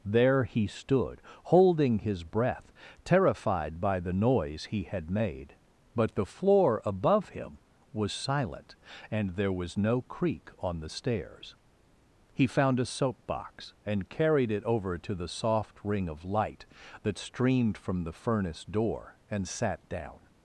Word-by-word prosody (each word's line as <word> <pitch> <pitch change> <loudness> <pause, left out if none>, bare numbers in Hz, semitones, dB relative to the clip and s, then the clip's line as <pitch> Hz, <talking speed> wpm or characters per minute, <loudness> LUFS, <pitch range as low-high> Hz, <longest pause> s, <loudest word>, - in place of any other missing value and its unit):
There 125 +5 +5
he 110 -1 0
stood, 130 +4 -1 0.2
holding 160 - +7
his 100 -4 -3
breath, 80 - -2 0.3
terrified 95 - +3
by 95 0 +1
the 90 0 -4
noise 100 - +2
he 105 -3 -4
had 90 -4 -7
made, 95 -10 -3 0.4
but - - +1
the - - 0
floor 195 0 +4
above 110 - +2
him - - -12 0.3
was 105 -2 -2
silent, 140 -5 -3 0.4
and 105 -3 -1
there 100 +1 -1
was 90 +1 -6
no 110 +5 +2
creak - - -4
on 90 -3 -4
the 80 0 -10
stairs. - - -5 0.8
He 135 - +4
found 135 -2 +3
a 125 - +1
soapbox, - - -5
and 100 -2 -3
carried 155 -6 +3
it 105 -2 -2
over 100 -6 -1
to 95 +6 -6
the 90 -1 -7
soft 110 +5 -2
ring 100 -4 -2
of 75 +2 -11
light 105 +3 -2 0.4
that - - -2
streamed 125 -5 +1
from 90 -2 -4
the 80 -1 -8
furnace 95 -6 -2
door, 110 0 -3
and 100 -3 -3
sat - - -3
down. - - -9
105 Hz, 150 wpm, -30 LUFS, 90-125 Hz, 0.8 s, holding